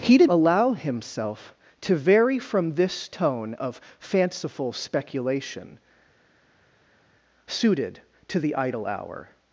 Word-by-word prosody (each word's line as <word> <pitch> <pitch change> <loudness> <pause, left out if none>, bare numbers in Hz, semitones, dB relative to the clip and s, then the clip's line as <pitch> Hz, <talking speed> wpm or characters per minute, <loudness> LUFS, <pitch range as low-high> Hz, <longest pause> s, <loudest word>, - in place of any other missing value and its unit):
He 245 +2 +8
did 345 0 +8
allow 175 +10 +5
himself 115 - -7 0.3
to 185 - +2
vary 220 - +5
from 180 -9 -2
this 180 +1 0
tone 115 - -2
of 125 0 -7 0.2
fanciful 180 -9 -2
speculation, 135 -1 -5 1.7
suited 215 -6 0 0.3
to 185 - -1
the 150 -3 -1
idle 125 -5 -3
hour. - - -8
165 Hz, 105 wpm, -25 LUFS, 130-195 Hz, 1.7 s, He